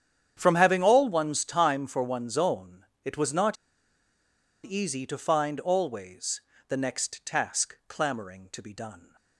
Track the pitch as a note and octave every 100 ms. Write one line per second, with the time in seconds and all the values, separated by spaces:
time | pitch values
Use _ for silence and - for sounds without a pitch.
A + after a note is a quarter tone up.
0 | _ _ _ - F3+ E3+ F3+ F#3 F#3 C4
1 | C4+ E3+ D#3 C#3+ - E3+ E3 C#3 C3+ C#3+
2 | B2+ B2 A#2+ A#2+ F3 G#2+ F#2 F2+ _ _
3 | C3+ D3 C#3+ D#3 G#3+ - _ _ _ _
4 | _ _ _ _ _ _ - G3 F#3+ C3
5 | C3 C#3+ - D#3 D3 D3 F3+ F#3 E3 A2
6 | F#2 F2+ - - _ _ _ C3+ C3 -
7 | - - - D3+ A2 - - - _ -
8 | D3+ A#2+ F#2+ F#2+ F#2 - G#2 G2+ A2 F#2
9 | E2+ _ _